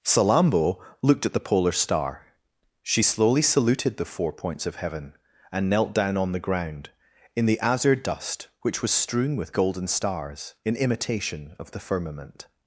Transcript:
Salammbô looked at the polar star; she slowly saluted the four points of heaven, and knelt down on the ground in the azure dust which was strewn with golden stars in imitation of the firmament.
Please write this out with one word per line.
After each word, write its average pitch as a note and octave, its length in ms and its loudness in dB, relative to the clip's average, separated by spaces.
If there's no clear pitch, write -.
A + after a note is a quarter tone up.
Salammbô G#2 760 4
looked C3+ 240 4
at G#2+ 80 -2
the - 80 0
polar F2+ 320 2
star; C#2+ 540 -2
she - 200 0
slowly A2+ 420 4
saluted B2+ 540 2
the - 80 -4
four E2 280 -4
points E2 340 -6
of E2+ 100 -6
heaven, D2+ 380 -8
and F#2+ 180 0
knelt G#2 240 2
down G2 220 2
on F#2+ 160 0
the F2+ 80 -4
ground E2+ 500 -4
in A#2 80 2
the A2 140 2
azure B2+ 340 2
dust - 540 -6
which - 200 -2
was A2+ 80 -2
strewn C3+ 460 0
with F#2+ 160 -6
golden F#2 340 0
stars D#2 760 -6
in A2+ 100 0
imitation A2 800 -4
of - 140 -12
the - 80 -10
firmament. D#2+ 680 -6